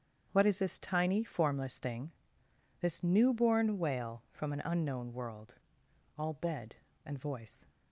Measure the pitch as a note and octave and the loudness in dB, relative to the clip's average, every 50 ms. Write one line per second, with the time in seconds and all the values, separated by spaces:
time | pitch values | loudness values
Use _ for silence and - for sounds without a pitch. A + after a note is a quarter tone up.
0 | _ _ _ _ _ _ - G3 G3+ G#3 F#3+ - G3 F3+ - - - - F#3+ F3 | _ _ _ _ _ _ 2 4 4 4 4 2 0 -2 -2 -4 -4 0 2 2
1 | F3+ F3+ F#3+ G#3 A3+ - - - D#3+ D3 C#3 C#3 C3+ C3 - - - B2+ A#2 A#2 | 2 2 2 0 -2 -2 0 0 2 2 2 0 -2 -2 -4 -2 -4 -4 -4 -4
2 | C3+ E3 - _ _ _ _ _ _ _ _ _ _ _ _ _ - F3 - - | -8 -10 -12 _ _ _ _ _ _ _ _ _ _ _ _ _ -2 -2 -2 0
3 | - F3 F3+ G#3 A#3+ C4 B3 G#3+ A#3 A#3 A3+ A3+ A3+ G#3+ G#3+ F#3 E3+ D3+ C3+ B2+ | 0 2 4 6 6 4 4 4 4 4 4 4 2 2 0 0 0 0 0 0
4 | A#2+ A#2 A#2 A#2 _ _ _ - D#3 D3 D3 C#3+ - - E3+ E3+ D#3+ D3 C3+ B2 | -2 -6 -8 -10 _ _ _ -4 -2 -2 -2 -2 -2 0 0 2 2 0 0 -2
5 | B2 A#2+ A#2 B2 B2 A#2 A2 G#2+ A2 - - _ _ _ _ _ _ _ _ _ | -4 -6 -6 -6 -6 -6 -8 -10 -14 -18 -20 _ _ _ _ _ _ _ _ _
6 | _ _ _ - D3+ D#3 D3+ - - E3+ D#3+ B2+ A2+ A2+ - - _ _ _ _ | _ _ _ -4 -4 -4 -4 -2 -2 -2 -2 -2 -6 -10 -14 -20 _ _ _ _
7 | _ - C#3+ C3 - D3 C#3 A#2 A2+ - - - - - _ _ _ _ | _ -8 -8 -6 -4 -6 -6 -6 -8 -12 -14 -16 -18 -20 _ _ _ _